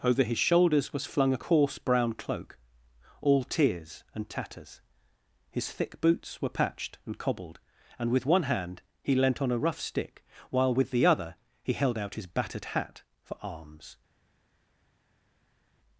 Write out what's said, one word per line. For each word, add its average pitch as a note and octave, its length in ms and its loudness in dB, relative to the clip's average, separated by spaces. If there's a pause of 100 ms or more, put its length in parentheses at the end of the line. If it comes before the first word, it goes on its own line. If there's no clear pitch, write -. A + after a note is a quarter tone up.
Over B2+ 200 4
his A2+ 160 0
shoulders E3 520 4
was C#3 140 -6
flung C3+ 260 2
a C3 60 0
coarse C#3+ 440 2
brown B2 340 2
cloak, - 460 -8 (600)
all C#3 220 4
tears G2 600 0 (100)
and G#2+ 160 -6
tatters; - 500 -10 (680)
his - 220 -4
thick - 280 -6
boots - 400 0
were C3+ 80 -2
patched - 560 -4
and A2 140 -8
cobbled, G2 400 -6 (400)
and A#2+ 140 0
with B2 140 2
one E3 180 4
hand F#2 380 -4 (200)
he C3+ 140 0
leant C3 260 2
on B2+ 80 0
a B2 80 0
rough D3+ 220 -2
stick, - 440 -8 (260)
while C3 220 2
with B2 200 2
the B2+ 140 4
other F2 280 2 (300)
he C3 80 0
held A#2+ 260 0
out G#2 160 -6
his F#2+ 140 -8
battered - 380 -6
hat - 360 -8 (220)
for - 180 -10
alms. D#2 540 -12 (2000)